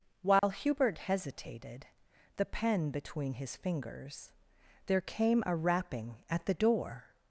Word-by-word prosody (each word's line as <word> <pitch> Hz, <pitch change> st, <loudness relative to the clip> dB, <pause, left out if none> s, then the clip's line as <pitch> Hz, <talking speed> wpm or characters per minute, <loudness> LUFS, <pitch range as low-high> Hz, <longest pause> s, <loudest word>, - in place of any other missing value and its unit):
While 195 Hz, +1 st, +6 dB
Hubert 265 Hz, -, +1 dB
hesitated, 140 Hz, -8 st, -5 dB, 0.5 s
the 200 Hz, -, +2 dB
pen 210 Hz, -10 st, 0 dB
between 140 Hz, -1 st, -5 dB
his 135 Hz, +1 st, -7 dB
fingers, 145 Hz, -5 st, -6 dB, 0.6 s
there 190 Hz, -1 st, +3 dB
came 225 Hz, +5 st, +2 dB
a 180 Hz, -, +1 dB
rapping 160 Hz, -10 st, -1 dB
at 165 Hz, +1 st, -3 dB
the 195 Hz, -, +2 dB
door. 225 Hz, +5 st, +1 dB
175 Hz, 125 wpm, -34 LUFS, 140-200 Hz, 0.6 s, While